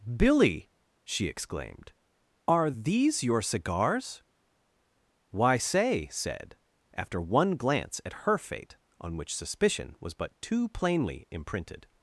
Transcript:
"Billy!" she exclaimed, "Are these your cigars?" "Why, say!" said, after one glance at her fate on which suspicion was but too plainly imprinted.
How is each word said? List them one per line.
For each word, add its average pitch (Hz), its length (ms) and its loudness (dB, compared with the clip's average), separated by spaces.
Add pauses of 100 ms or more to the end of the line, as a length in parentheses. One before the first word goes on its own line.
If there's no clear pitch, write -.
(180)
"Billy!" 208 540 6 (320)
she - 240 -2
exclaimed, 64 640 -8 (540)
"Are 165 240 4
these 185 540 0
your 117 180 4
cigars?" 107 840 -2 (1080)
"Why, 123 260 4
say!" 180 500 0
said, - 480 -8 (380)
after 90 280 -6
one 143 360 2
glance 127 480 -2
at - 180 -12
her 208 140 2
fate - 400 -10 (240)
on 82 160 -6
which 78 180 -8
suspicion - 640 -2
was 80 140 -8
but - 280 -8
too 240 280 -2
plainly 135 600 -2
imprinted. 85 560 -8 (160)